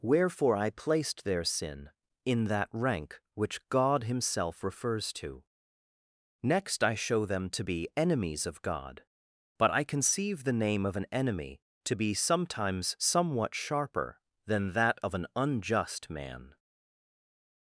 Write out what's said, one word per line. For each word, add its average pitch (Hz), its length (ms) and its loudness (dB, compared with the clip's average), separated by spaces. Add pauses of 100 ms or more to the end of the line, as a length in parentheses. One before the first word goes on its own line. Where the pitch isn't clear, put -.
Wherefore 143 540 4
I 104 160 0
placed - 540 -2
their 90 180 2
sin 71 480 -4 (340)
in 117 200 4
that 104 260 0
rank 113 500 -2 (140)
which 104 240 -2 (100)
God 131 360 4
himself 110 580 -2
refers 107 500 -4
to. 65 300 -10 (1000)
Next 170 420 2
I 113 120 4
show 107 320 0
them 92 240 -2
to - 120 -6
be 87 360 -2
enemies 127 500 2
of - 160 -8
God, 67 400 -6 (560)
But 110 140 6
I 139 100 2
conceive 151 640 -2
the 131 80 2
name 104 320 2
of 95 100 0
an 98 160 -2
enemy 95 480 -2 (240)
to 113 140 -2
be 104 180 2
sometimes 104 840 0
somewhat 156 580 0
sharper, 135 680 -4 (240)
than 101 260 0
that 113 320 2
of 95 120 -2
an 90 200 -2
unjust 110 760 0
man. 65 460 -10 (1080)